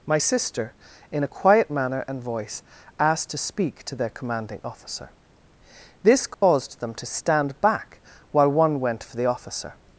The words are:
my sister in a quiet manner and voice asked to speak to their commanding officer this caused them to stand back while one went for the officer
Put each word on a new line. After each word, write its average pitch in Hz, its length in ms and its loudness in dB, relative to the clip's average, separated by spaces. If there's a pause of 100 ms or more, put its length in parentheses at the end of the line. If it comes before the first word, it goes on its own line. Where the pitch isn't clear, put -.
my 156 120 0
sister 151 600 -2 (360)
in 143 140 0
a - 100 -6
quiet 196 400 4
manner 131 380 -2
and 135 120 -8
voice 117 420 -8 (360)
asked 156 300 0
to - 80 -8
speak - 480 -4
to - 100 -10
their 120 140 -2
commanding 113 560 -6
officer - 460 -12 (920)
this 247 240 6
caused - 540 2
them 117 140 -6
to - 120 -12
stand 147 540 0
back - 400 -2 (300)
while 143 180 4
one 151 320 2
went 120 220 -2
for - 140 -12
the 120 80 -2
officer - 500 -4 (240)